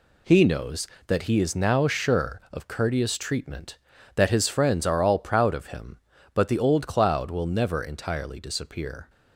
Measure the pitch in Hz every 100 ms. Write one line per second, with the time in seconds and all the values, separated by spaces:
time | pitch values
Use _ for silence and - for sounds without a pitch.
0 | _ _ - 180 135 73 64 78 - -
1 | - 92 - 110 85 92 101 127 147 -
2 | - 113 67 - _ - - - 113 127
3 | 117 - - 135 - - - - _ -
4 | - - 98 113 - - 143 92 85 82
5 | 95 98 - 110 117 76 - - 57 -
6 | _ _ _ - 104 120 127 151 139 -
7 | 104 71 64 87 85 95 117 80 71 73
8 | - 78 69 69 69 - 82 - 71 65
9 | - _ _